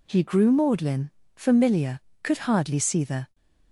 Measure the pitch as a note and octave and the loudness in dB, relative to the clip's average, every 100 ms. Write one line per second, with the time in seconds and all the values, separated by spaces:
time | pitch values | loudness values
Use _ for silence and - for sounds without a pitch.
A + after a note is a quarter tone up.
0 | _ F#3+ E3 F#3+ A3 C4+ D4+ G#3 D3 C3+ | _ -2 0 2 4 4 2 0 -2 -4
1 | C#3+ _ _ _ - A#3+ B3+ F#3+ C3+ C3 | -6 _ _ _ 2 2 4 0 -2 -6
2 | _ _ - D4+ - G#3 D3+ C#3+ - F3 | _ _ -6 -6 0 -2 0 -2 -2 -2
3 | C#3+ C3+ C3 _ _ _ _ | -2 -6 -8 _ _ _ _